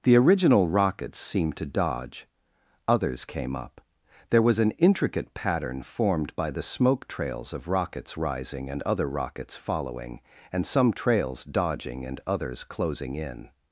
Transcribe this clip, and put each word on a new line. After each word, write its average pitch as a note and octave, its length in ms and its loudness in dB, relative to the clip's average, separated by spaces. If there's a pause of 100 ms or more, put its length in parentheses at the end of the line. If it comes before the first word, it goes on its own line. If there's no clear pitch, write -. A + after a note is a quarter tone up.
The B2 120 8
original C3 520 6
rockets F#2+ 520 0
seemed D#2+ 380 -2
to E2 80 -6
dodge. C#2 640 -4 (600)
Others F#2 380 0
came C2 280 -4
up. B1+ 280 -10 (480)
There A#2 120 6
was A2 160 6
an G#2+ 140 4
intricate - 640 2
pattern C#2 480 -2
formed F2 540 0
by D#2 160 -2
the D#2+ 100 -4
smoke B2+ 440 2
trails A#1+ 460 -6
of C#2+ 160 -8
rockets F2 480 -4
rising C2+ 540 -4
and C#2+ 160 -4
other F2+ 220 0
rockets C2+ 480 -6
following, B1 640 -6 (320)
and F2+ 140 -2
some B2+ 260 4
trails D#2+ 520 -2
dodging C#2+ 600 -4
and C2+ 200 -8
others C#2 360 -4
closing D#2 540 -4
in. B1 320 -8 (240)